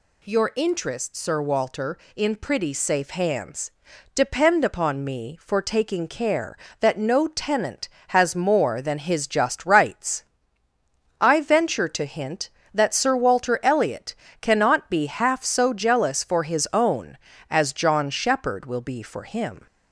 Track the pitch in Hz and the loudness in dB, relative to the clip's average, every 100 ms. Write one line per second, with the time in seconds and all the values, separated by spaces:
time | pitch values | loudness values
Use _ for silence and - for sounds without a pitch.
0 | _ _ - 220 220 - 339 359 151 123 | _ _ -2 0 0 0 -2 -2 -4 -6
1 | - - - 156 143 139 131 - 139 175 | -8 -8 -2 -2 0 0 -2 -4 -6 -8
2 | - - 214 214 - 277 160 139 - 147 | -14 -4 -2 -2 -2 -2 -2 -4 -2 -2
3 | 139 180 175 127 92 - - _ _ - | -2 -4 -2 -2 -6 -12 -12 _ _ -20
4 | _ - 269 247 311 339 247 - 160 139 | _ -2 0 4 4 4 0 0 -2 0
5 | 139 127 113 160 - 202 196 220 220 180 | -4 -6 -8 -14 -2 -2 0 -2 -2 -4
6 | 165 - 226 156 110 - - - 220 - | -6 -4 -2 -2 -4 -14 -20 0 0 2
7 | 214 254 311 - - 277 151 - - _ | 2 2 0 -4 -2 -2 -2 -8 -16 _
8 | - 185 175 175 185 208 139 113 143 147 | 0 2 4 0 2 4 2 0 -4 -6
9 | 151 165 139 120 123 - 170 202 135 - | -2 -2 -2 -2 -2 -4 4 4 4 -4
10 | - - _ _ _ _ _ _ _ _ | -8 -10 _ _ _ _ _ _ _ _
11 | _ _ 220 302 277 302 330 - 165 - | _ _ 4 4 4 2 2 -2 -2 -4
12 | 143 165 135 180 - _ _ 196 214 - | -6 -6 -8 -8 -12 _ _ 0 0 2
13 | 269 262 247 247 247 233 247 302 175 107 | 0 4 4 2 2 0 2 2 0 -4
14 | - - - - - 214 214 302 _ 165 | -14 -16 -20 -8 0 4 4 2 _ -2
15 | 147 - 240 262 - - 254 202 220 247 | -2 -2 -2 -2 -2 0 0 0 0 2
16 | 151 135 - 175 156 165 - 208 233 131 | 2 -2 -2 -2 0 -2 0 2 2 0
17 | 78 - _ - _ 160 143 - 165 151 | -6 -20 _ -20 _ 0 0 0 2 2
18 | 143 - 240 269 139 98 135 123 123 123 | -2 -2 -2 0 -2 -6 -6 -8 -6 -10
19 | 107 - 104 226 185 87 _ _ _ | -10 -12 -8 -6 -6 -8 _ _ _